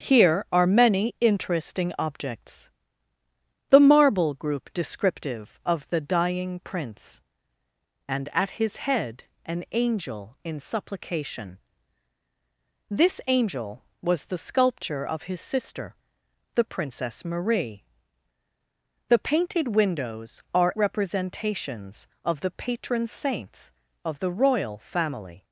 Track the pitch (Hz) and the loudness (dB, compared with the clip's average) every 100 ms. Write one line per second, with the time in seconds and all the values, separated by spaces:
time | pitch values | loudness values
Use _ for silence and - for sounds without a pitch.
0 | - 262 180 170 - 180 180 208 240 190 | 6 6 6 4 0 2 4 6 6 4
1 | 226 - 233 202 - 170 - - 175 - | -2 2 2 2 0 -4 -2 -4 -4 -2
2 | 156 - 139 117 - - - _ _ _ | -4 -4 -8 -8 -12 -20 -20 _ _ _
3 | _ _ _ _ _ _ _ 277 277 294 | _ _ _ _ _ _ _ 8 10 8
4 | 285 190 160 135 151 143 - - 160 - | 6 4 0 -2 -4 -4 -4 -6 -4 0
5 | 196 - 143 117 104 _ - 165 - 165 | 0 0 -6 -6 -10 _ -2 -2 -2 -4
6 | 147 175 180 180 185 180 - 180 131 107 | 0 0 0 -2 -6 -8 -6 -6 -6 -10
7 | - - _ _ _ _ _ _ _ _ | -18 -20 _ _ _ _ _ _ _ _
8 | - 139 139 - 190 - 220 - - 254 | -8 -6 -2 -2 -2 -2 -4 -2 -2 -2
9 | 123 120 _ _ - 170 - 226 240 220 | -2 -8 _ _ -6 -6 -4 -2 0 -2
10 | 147 107 101 - 165 151 - 214 - 196 | -4 -8 -10 -12 -8 -8 -6 -6 -6 -12
11 | - 170 143 - 101 95 _ _ _ _ | -6 -6 -4 -8 -10 -12 _ _ _ _
12 | _ _ _ _ _ _ _ _ _ 208 | _ _ _ _ _ _ _ _ _ 2
13 | 359 - - 254 220 135 107 110 _ _ | 2 2 0 0 2 -2 -6 -10 _ _
14 | 170 175 - 175 - - 254 - - 143 | 0 0 -2 -6 -2 2 2 0 -6 -4
15 | 139 160 - 185 - 262 - - 104 _ | -4 -6 -6 -8 -2 -4 -4 -10 -10 _
16 | _ _ _ _ _ - 233 - 143 - | _ _ _ _ _ -2 0 -2 -6 -4
17 | 123 - 170 170 185 226 120 98 _ _ | -6 -4 -6 -4 0 0 -2 -10 _ _
18 | _ _ _ _ _ _ _ _ _ _ | _ _ _ _ _ _ _ _ _ _
19 | _ 240 - 311 349 339 254 208 202 160 | _ 0 2 0 0 -2 0 2 2 0
20 | 120 110 113 - _ 180 175 - 202 - | -4 -8 -12 -16 _ 2 2 2 -2 0
21 | 196 190 185 - 214 202 - 113 98 - | -2 -2 -4 -4 -4 -4 -6 -8 -10 -14
22 | - _ - 151 185 - - 240 - 240 | -20 _ -4 -2 -4 -4 -6 -6 -4 -4
23 | 233 - 285 185 98 - - _ _ _ | -4 -4 -4 -4 -8 -18 -20 _ _ _
24 | 170 147 185 180 269 240 120 104 - 175 | -8 -4 -4 2 2 2 -2 -6 -6 -2
25 | 160 127 92 87 _ | -2 -4 -10 -14 _